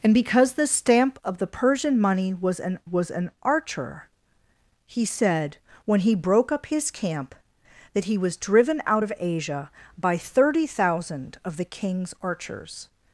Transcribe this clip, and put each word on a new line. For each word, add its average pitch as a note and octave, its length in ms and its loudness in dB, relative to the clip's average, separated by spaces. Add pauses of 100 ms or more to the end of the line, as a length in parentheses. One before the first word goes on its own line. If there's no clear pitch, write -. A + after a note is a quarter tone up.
And A3 100 6
because B3 400 4
the D4+ 140 0
stamp B3+ 560 2
of F3+ 140 -6
the F#3 100 -4
Persian C4 520 2
money F#3+ 340 0
was F3+ 260 -2
an F#3 240 -6
was F3 280 -2
an F3 200 -6 (120)
archer, A3+ 640 -4 (800)
he A#3+ 180 -4
said, E3 520 -2 (280)
when G#3 160 2
he A3 140 4
broke G3 380 2
up D4 140 -4
his D4+ 240 -4
camp, D#3 440 -8 (600)
that G3+ 100 0
he G#3 140 -2
was F3+ 180 -2
driven B3 500 2
out G#3+ 180 0
of G#3 180 -4
Asia D#3 500 -4 (280)
by F3 200 0
thirty D4 500 2
thousand E3 800 -4
of D#3+ 120 -8
the F3 80 -4
King's F#3 560 -6
archers. - 680 -10 (240)